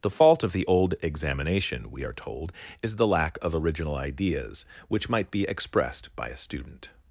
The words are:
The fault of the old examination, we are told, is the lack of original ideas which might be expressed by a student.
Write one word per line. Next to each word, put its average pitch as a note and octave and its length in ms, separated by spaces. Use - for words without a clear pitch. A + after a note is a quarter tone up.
The G#2 80
fault D#3 340
of G2 80
the F#2+ 140
old F#2 380
examination, C#2+ 880
we C2 140
are B1+ 100
told, C2+ 380
is A2 140
the A2+ 100
lack D#2+ 340
of E2 140
original D#2 400
ideas C#2 680
which G#2+ 220
might A2+ 220
be G2 140
expressed - 720
by A#1 140
a A#1+ 80
student. - 540